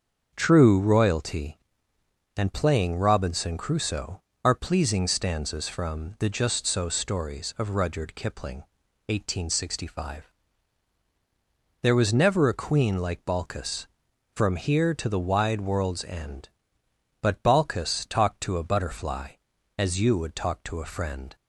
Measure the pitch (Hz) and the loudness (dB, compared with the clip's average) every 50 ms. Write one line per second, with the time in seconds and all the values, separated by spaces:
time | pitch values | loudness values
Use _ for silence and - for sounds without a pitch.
0 | _ _ _ _ _ _ _ - - - 165 160 135 113 98 95 98 107 107 110 | _ _ _ _ _ _ _ -6 4 6 8 10 10 10 8 6 4 4 4 6
1 | 113 101 82 78 - - - 82 73 80 - _ _ _ _ _ _ _ _ _ | 6 4 2 0 -4 -6 -6 -6 -6 -8 -12 _ _ _ _ _ _ _ _ _
2 | _ _ _ _ _ _ _ - 101 98 - - - 151 147 113 92 87 85 87 | _ _ _ _ _ _ _ -2 -2 -2 -2 0 2 2 4 4 2 0 0 2
3 | 95 104 107 101 95 90 87 - - 87 82 - - - - - - - - 78 | 4 4 4 4 2 -2 -2 -4 -4 -4 -6 -6 -4 -2 -2 -2 -2 -4 -6 -6
4 | - - 95 - _ _ _ _ - 123 123 - - - 175 185 165 110 107 95 | -6 -8 -14 -16 _ _ _ _ 2 2 2 2 0 0 2 2 2 2 2 0
5 | 92 87 - - - 95 82 78 73 - - 78 - - - - 87 80 78 80 | 0 0 -2 -2 -2 -2 -2 -2 -4 -6 -6 -8 -8 -8 -6 -6 -6 -4 -4 -6
6 | 78 82 98 _ 113 110 101 - 120 113 - - - - - 98 87 85 - - | -8 -10 -6 _ -4 -4 -2 -2 -2 -2 -2 -2 -2 -2 -2 -2 -2 -2 -4 -4
7 | - - 104 90 80 73 71 71 - - - - 113 101 98 101 90 85 80 80 | -4 -2 -4 -4 -4 -6 -8 -8 -10 -10 -6 -6 -6 -2 0 0 0 0 -2 -6
8 | 78 - - - - 110 - - - 71 65 65 - _ _ _ _ _ _ _ | -8 -8 -10 -8 -8 -8 -6 -6 -10 -10 -10 -12 -16 _ _ _ _ _ _ _
9 | _ - 107 101 _ - - 98 85 80 - - 92 85 - - 90 80 - - | _ -4 -4 -4 _ -4 -6 -4 -4 -4 -4 -4 -4 -6 -8 -8 -8 -10 -8 -8
10 | 78 71 71 76 - _ _ _ _ _ _ _ _ _ _ _ _ _ _ _ | -8 -8 -10 -14 -16 _ _ _ _ _ _ _ _ _ _ _ _ _ _ _
11 | _ _ _ _ _ _ _ _ _ _ _ _ _ _ _ _ - 120 123 120 | _ _ _ _ _ _ _ _ _ _ _ _ _ _ _ _ 2 4 4 6
12 | 120 101 110 123 165 202 190 185 151 123 107 - - - 151 147 131 107 95 90 | 4 4 4 4 4 4 4 4 2 2 2 -2 -2 0 2 2 4 2 0 0
13 | 87 87 85 - _ - 90 90 85 _ - - - - - - - _ _ _ | -2 -4 -6 -6 _ -4 -2 -2 -4 _ -10 -10 -8 -8 -10 -10 -12 _ _ _
14 | _ _ _ _ _ _ _ - 113 98 90 82 - - 147 151 165 170 160 - | _ _ _ _ _ _ _ 0 0 0 0 -2 -2 0 0 2 2 0 -2 -2
15 | - 113 101 92 90 90 95 101 107 110 113 107 98 98 98 98 95 92 90 87 | -4 -2 -2 0 0 2 2 2 2 0 -2 -2 -2 -2 0 0 0 0 -2 -6
16 | - - 92 85 78 73 69 71 - _ _ _ _ _ _ _ _ _ _ _ | -8 -8 -8 -10 -8 -10 -10 -12 -14 _ _ _ _ _ _ _ _ _ _ _
17 | _ _ _ _ - 107 101 _ _ 120 127 156 156 - - 92 82 - - - | _ _ _ _ -2 -2 -2 _ _ 4 4 4 2 0 -4 -6 -4 -4 -6 -6
18 | - _ - 113 107 101 - _ - - 95 85 80 - 101 101 95 - - - | -6 _ 0 0 0 0 0 _ -6 -4 -4 -4 -2 0 0 0 0 -2 -6 -6
19 | - 76 67 67 69 71 - _ _ _ _ _ _ _ _ - 101 92 87 92 | -6 -6 -6 -6 -10 -14 -18 _ _ _ _ _ _ _ _ -2 -2 -2 0 2
20 | 107 123 117 85 80 80 - - - 90 82 _ _ - - 82 76 - - - | 2 2 2 2 -2 -6 -6 -4 -4 -4 -4 _ _ -10 -8 -8 -8 -8 -6 -6
21 | 87 76 71 67 65 65 - _ _ | -6 -6 -6 -10 -12 -14 -18 _ _